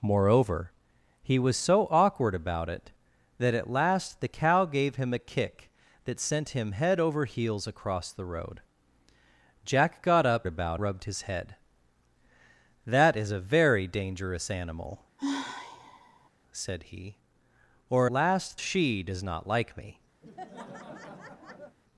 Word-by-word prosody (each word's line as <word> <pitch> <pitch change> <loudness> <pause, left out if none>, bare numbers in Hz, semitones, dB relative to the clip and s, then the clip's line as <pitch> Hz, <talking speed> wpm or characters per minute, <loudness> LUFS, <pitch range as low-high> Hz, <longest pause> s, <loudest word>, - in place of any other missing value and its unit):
Moreover 100 -4 +3 0.5
he 130 - +1
was 130 0 +2
so 190 +2 +4
awkward 160 - +4
about 85 -1 -4
it - - -10 0.5
that 125 0 +2
at 115 0 -2
last 180 +9 +1
the 125 - -3
cow 170 +8 +4
gave 140 -4 -1
him 130 -2 -3
a 120 - -1
kick - - -6 0.4
that 125 - -6
sent 150 -2 -1
him 115 -6 -4
head 170 - +1
over 155 -3 +1
heels 110 -2 -4
across 95 -4 -6
the 95 +1 -11
road. 85 -2 -10 1.0
Jack 145 +5 +3
got 170 -3 +5
up 115 -5 +2
about 85 +1 -4
rubbed 100 -3 -4
his 100 -2 -6
head. - - -7 1.3
"That 145 +5 +6
is 105 -1 -3
a 105 - -3
very 100 - +4
dangerous 95 -2 -5
animal," 85 +2 -8 1.5
said - - -7
he, 100 +1 -16 0.7
"or 125 0 +4
last 180 +9 +1
she 135 - 0
does 95 +1 -7
not 80 -4 -7
like 115 +2 -1
me." - - -17
115 Hz, 130 wpm, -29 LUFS, 95-140 Hz, 1.5 s, That